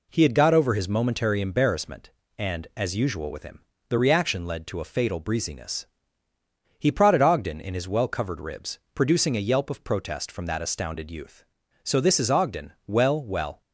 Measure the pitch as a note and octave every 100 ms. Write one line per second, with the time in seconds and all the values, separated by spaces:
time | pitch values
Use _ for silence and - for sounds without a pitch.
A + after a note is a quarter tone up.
0 | _ - D3+ A#2 D#3 D#3+ C3 G#2+ F#2 G#2+
1 | A#2+ A2+ A2 G#2 F#2+ F#2 C3 E2 - A#1
2 | - _ _ - G2 E2+ E2 - G2 F#2+
3 | C3+ G2 D2+ D2+ D2 - _ _ _ A#2
4 | B2+ E3 E3+ F#2+ E2+ E2+ E2 F2 D#2 -
5 | A#2+ E2+ D#2+ A2+ F#2 C2+ B1 - - _
6 | _ _ _ _ _ _ _ _ D3+ -
7 | G3+ E3 C#3+ E3+ F2+ D#2 F2+ F#2 F2+ G#2+
8 | A#2+ - G2+ D#2+ D#2 - - - _ -
9 | C3 F3 D#3+ A2+ G2+ B2+ C#3+ - - G2+
10 | - D2 - - F2 D#2 E2+ - E2+ D#2+
11 | D#2 D#2+ - _ _ _ _ _ - C3+
12 | D#3 F3+ A2+ D3 E3 E2 D2+ _ - G#2+
13 | C3 D3+ A#2+ F#2 D2+ - _